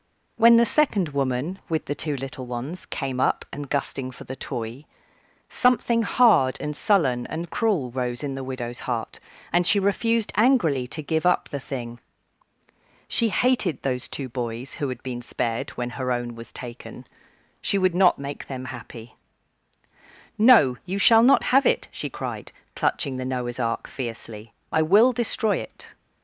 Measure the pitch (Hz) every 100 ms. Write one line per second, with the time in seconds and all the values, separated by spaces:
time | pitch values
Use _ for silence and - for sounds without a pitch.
0 | _ _ _ - 233 233 233 - 302 202
1 | 160 139 131 127 151 190 _ 160 - 147
2 | 160 135 131 - 123 120 135 180 - -
3 | 135 127 143 - - 143 139 139 - -
4 | 131 - 131 135 - 127 113 123 - _
5 | _ _ _ _ _ - 247 247 - 233
6 | 208 - 247 160 131 - 147 151 - 196
7 | 143 123 120 165 170 - 220 180 123 127
8 | 123 120 143 135 131 131 120 123 - 120
9 | - - - - - 180 175 202 190 190
10 | 226 233 - - 240 269 165 135 127 -
11 | 143 160 175 180 - 139 - 131 117 120
12 | _ _ _ _ _ _ _ _ _ _
13 | _ - 226 - 254 254 190 135 139 127
14 | - - 131 127 117 113 123 - 139 123
15 | 131 123 - - 117 113 135 - 120 131
16 | 127 120 120 117 117 - 123 120 113 113
17 | - _ _ _ _ _ - 202 185 170
18 | 190 - 143 - - 131 127 123 - 117
19 | 113 _ _ _ _ _ _ _ _ _
20 | - - - - 226 220 135 123 - 196
21 | - 226 240 269 - 262 262 123 - -
22 | 143 - 127 107 - _ _ - 151 -
23 | 139 131 127 127 120 123 117 113 - -
24 | 120 113 - 107 110 _ _ 160 156 202
25 | 254 247 233 - 220 151 110 - - -
26 | _ _